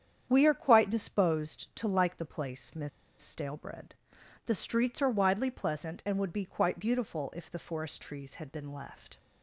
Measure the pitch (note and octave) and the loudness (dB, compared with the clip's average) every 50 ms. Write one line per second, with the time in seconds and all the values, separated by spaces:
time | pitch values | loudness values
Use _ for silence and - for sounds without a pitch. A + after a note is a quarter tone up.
0 | _ _ _ _ _ _ B3 C4+ C#4+ D#4 C#4+ - - - A#3 A3 - F#3+ G#3+ A3+ | _ _ _ _ _ _ 4 6 6 6 4 2 6 8 8 8 8 4 0 -4
1 | - - _ - F#3 E3+ D#3+ D#3 D3+ D3+ - - - _ _ - - G#3 F#3+ F#3 | -4 0 _ 4 4 4 4 0 -2 -6 -8 -14 -14 _ _ -4 -2 0 2 2
2 | F3+ F3 - - D#3+ - - - C#3+ C3+ B2+ - - - - D#3+ D3+ C#3+ _ _ | 2 2 0 -6 -10 -8 -6 -6 -6 -6 -6 -10 -14 -12 -8 -6 -6 -6 _ _
3 | _ _ _ - - - - - D3 C#3 D3 D3+ - - - - - - - _ | _ _ _ -14 -14 -12 -8 -6 -6 -6 -6 -8 -10 -12 -12 -12 -14 -18 -20 _
4 | _ _ - - - - - - _ - G#3+ - - - - A#3 A#3+ B3 - - | _ _ -20 -20 -20 -20 -20 -12 _ -2 -2 -2 -2 0 2 2 2 2 0 0
5 | C#4 C4 A3+ G3+ G3 F#3+ G3 G3 B3+ C4 B3 - - E3+ D3+ D3+ - D#3+ E3+ - | 0 2 2 4 4 4 4 2 0 -2 -2 -2 -2 -2 -2 -2 -6 -8 -10 -6
6 | - G3+ G3 G3 G3 F3+ E3+ G#3 F#3+ - - - G3 F3+ - E3+ G#3 A3 A#3+ B3 | -4 -2 0 0 -2 -2 -2 -4 -6 -4 0 0 0 0 0 -2 -2 0 0 0
7 | A3 - - D#3+ C#3+ - - E3+ - - - E3+ - - E3 D#3 D#3 D#3 - - | -2 -4 -4 -6 -6 -4 -6 -10 -10 -8 -10 -10 -8 -6 -4 -4 -4 -6 -8 -12
8 | - - D3 C#3+ C#3 C3+ - - D#3+ C#3+ - D3 C#3+ C#3+ C#3+ C#3+ C3 A2+ - - | -10 -10 -10 -10 -10 -12 -10 -12 -12 -8 -8 -10 -8 -8 -10 -10 -12 -12 -14 -18
9 | - - - - _ _ _ _ | -20 -20 -20 -20 _ _ _ _